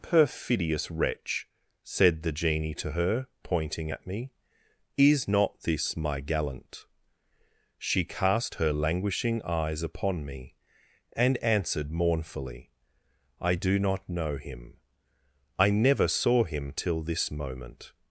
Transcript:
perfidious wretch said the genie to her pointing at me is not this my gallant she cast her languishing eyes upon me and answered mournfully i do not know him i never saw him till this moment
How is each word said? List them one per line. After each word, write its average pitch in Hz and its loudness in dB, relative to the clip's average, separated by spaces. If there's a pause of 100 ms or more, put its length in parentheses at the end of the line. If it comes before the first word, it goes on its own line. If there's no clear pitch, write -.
perfidious 107 2
wretch 78 -4 (360)
said 85 4
the 82 0
genie 78 0
to 76 -4
her 95 0 (160)
pointing 80 -2
at - -8
me 110 -6 (680)
is 143 4
not 101 2
this - -2
my 76 -2
gallant 73 -4 (920)
she - 0
cast 98 0
her 78 2
languishing 92 -2
eyes 80 -2
upon 85 -4
me 67 -10 (600)
and 139 2
answered 92 0
mournfully 78 -2 (720)
i 90 2
do 95 2
not 95 0
know 80 -2
him 60 -10 (840)
i 101 4
never 107 4
saw 120 2
him 71 -4
till 82 0
this 80 -4
moment 65 -8 (180)